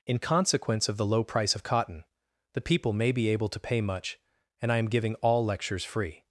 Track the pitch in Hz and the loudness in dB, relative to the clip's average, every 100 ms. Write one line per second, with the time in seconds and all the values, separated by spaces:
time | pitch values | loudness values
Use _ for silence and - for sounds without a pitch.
0 | - 120 - 165 185 139 - 110 - 104 | -2 -4 2 2 2 0 0 0 -2 0
1 | 104 110 110 117 107 104 - 120 - 80 | 2 2 2 0 0 -2 0 0 0 -10
2 | - _ _ _ _ 131 - 170 120 104 | -16 _ _ _ _ -8 0 0 2 2
3 | 120 123 110 107 107 - - 120 104 92 | 2 2 2 2 -2 -4 -2 0 0 -4
4 | - - _ _ _ _ 117 117 110 117 | -6 -12 _ _ _ _ 0 2 2 0
5 | 110 110 117 117 110 98 - 95 - - | 0 0 2 4 2 -2 -4 -4 -4 -4
6 | 92 - _ | -4 -8 _